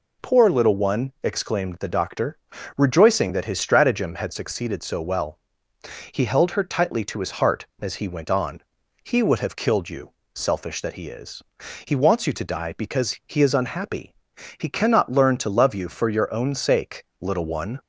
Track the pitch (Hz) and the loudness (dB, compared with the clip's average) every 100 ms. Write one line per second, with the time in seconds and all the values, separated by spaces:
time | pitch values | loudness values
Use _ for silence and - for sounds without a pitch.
0 | _ _ - 254 220 131 113 98 98 107 | _ _ 2 6 6 6 4 4 2 0
1 | 135 _ 113 - - 104 95 85 92 92 | -4 _ -4 -4 -4 -4 -4 -6 -4 -2
2 | 85 - 113 - _ - - - 139 156 | -2 -4 -6 -6 _ -18 -12 2 4 8
3 | 226 - 98 90 90 95 - 123 143 104 | 6 6 0 -2 -2 -6 4 6 6 2
4 | 90 80 95 - - - 120 95 - 90 | -4 -4 -8 -8 -10 -6 -4 -4 -4 -6
5 | 82 92 80 - _ _ _ _ - - | -2 -2 -2 -8 _ _ _ _ -18 -16
6 | - - 117 131 175 - 180 - 175 113 | -10 -4 2 2 2 0 -4 -2 0 -2
7 | 101 110 92 - 120 71 - _ 101 - | -4 -6 -6 0 0 0 -8 _ -8 -6
8 | 98 85 82 98 78 78 _ _ _ _ | -6 -6 -2 0 -2 -8 _ _ _ _
9 | - 240 208 117 101 - - 107 90 76 | -2 0 2 2 0 -2 0 0 -2 -12
10 | 64 _ _ - - 80 82 - 85 - | -12 _ _ -6 -2 -2 -4 -8 -8 -8
11 | 78 60 - - _ _ - - - 135 | -12 -12 -14 -18 _ _ -16 -16 -4 2
12 | 147 233 - - 98 82 85 - 104 139 | 4 4 0 -4 -6 -4 -6 -6 -4 -2
13 | 123 - _ 147 139 135 123 170 202 - | -2 -6 _ 2 4 2 -2 -6 -6 -8
14 | - _ _ - - - 147 - 226 226 | -10 _ _ -20 -20 -8 -6 0 2 2
15 | - 135 135 127 107 101 131 101 87 - | 4 4 4 2 0 4 2 2 -8 -2
16 | 113 107 107 113 131 139 - 117 - - | -2 0 0 -2 -4 -2 2 0 0 -14
17 | _ _ 90 90 80 80 87 131 | _ _ -4 -2 -2 -4 -6 -8